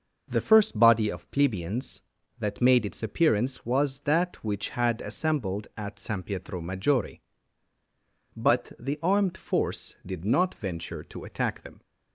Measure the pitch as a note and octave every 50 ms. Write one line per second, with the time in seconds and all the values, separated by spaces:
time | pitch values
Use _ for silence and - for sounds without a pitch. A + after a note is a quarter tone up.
0 | _ _ _ _ _ - A#2 A2+ - - A3 A3 G3+ - - G#2+ A2+ A2+ A#2 A2+
1 | G#2+ G#2 F2 F2 - _ - C#3 C#3+ C3+ A2 F2+ F2 F2+ G#2 B2 - - - -
2 | _ _ _ _ _ _ _ _ A2 G#2 - - A#2+ B2+ B2+ B2 G2 G2 - -
3 | - - _ - E3 D3+ A2 G2+ A#2 C#3 - - _ A#2 B2+ C3+ D3 C3+ - -
4 | _ D3 D3+ E3+ F3+ F3+ - - - G#2+ G#2 G2+ - - - B2 A#2+ A#2+ A#2+ G#2+
5 | - - - - - D#3+ D#3 C#3+ A2 F#2+ F#2 G#2 - - _ - G#2 G2+ - -
6 | - - G#2+ F#2+ F2+ - G2 F2+ - - F#2 F2 E2 F2 F#2+ F#2+ G2+ C#3+ C#3+ A#2+
7 | - - - - _ _ _ _ _ _ _ _ _ _ _ _ _ _ _ _
8 | _ _ _ _ _ _ _ A2+ A#2 A#2+ A#2 - - - - - A#2+ C3+ D3 -
9 | - F3+ G3 G3+ G3+ F#3 F3+ - - - - D#3+ G2 E2+ F#2 - - - - _
10 | - F#2 F#2+ E2 F2 G#2 B2+ D#3+ F#3 F3+ - - - F#2+ F2 E2 - - E2+ D#2
11 | E2 _ - F#2 D2+ - _ - B2+ A#2 - - _ - D2+ F#2 _ _ _ _
12 | _ _